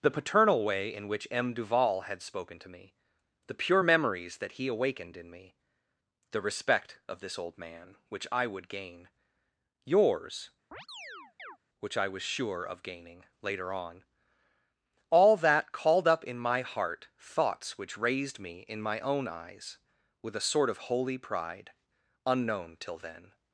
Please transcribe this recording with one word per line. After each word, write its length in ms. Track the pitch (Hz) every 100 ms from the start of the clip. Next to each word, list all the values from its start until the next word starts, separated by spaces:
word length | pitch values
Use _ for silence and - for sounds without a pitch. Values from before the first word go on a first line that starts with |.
The 100 | 143
paternal 540 | 147 - 208 220 139
way 280 | 104 98 104
in 160 | 104 104
which 200 | 104 -
M. 220 | 120 123
Duval 500 | 120 107 120 123 95
had 200 | 95 95
spoken 360 | - 98 87 85
to 100 | 92
me; 240 | 87 90 _ _ _ _ _ -
the 60 |
pure 280 | 110 - 190
memories 560 | 170 165 135 90 87 -
that 160 | -
he 160 | - 131
awakened 480 | 113 131 131 87 87
in 120 | 85
me; 280 | 87 92 _ _ _ _ _ _ _ _
the 100 | 110
respect 600 | 101 - - 113 - - -
of 100 | 90
this 180 | 95 -
old 220 | 85 -
man, 380 | 82 85 90 95 _
which 160 | 101 -
I 160 | 123 123
would 220 | 95 92
gain; 400 | 98 92 87 87 _ _ _ _ _ _ _
yours, 680 | - 185 175 87 - - - _ _ - - - 622 466 1047 _ 523 - _ _
which 180 | 104 110
I 80 | 98
was 160 | 95
sure 400 | - - 113 87
of 220 | 87 90
gaining 420 | - 87 85 87 - _
later 300 | 101 98 92
on: 320 | 95 87 87 _ _ _ _ _ _ _ _ _ _ _
all 260 | 165 202 214
that 340 | 160 147 -
called 340 | - 156 175 165
up 160 | 160
in 160 | - 120
my 240 | 120 127
heart 460 | 127 113 87 85 - _
thoughts 580 | - - 135 - - -
which 220 | 95 104
raised 400 | 117 135 139 -
me 220 | 92 87 -
in 120 | 107
my 200 | 107 107
own 260 | 135 143 117
eyes 520 | 82 85 95 - - _ _ _ _
with 140 | 113 107
a 120 | -
sort 220 | 151 131
of 80 | 98
holy 400 | - 123 131 131
pride, 540 | - 95 85 92 - _ _ _ _ _
unknown 520 | 131 127 117 104 85 82
till 200 | - 82
then. 340 | 82 82 90 _ _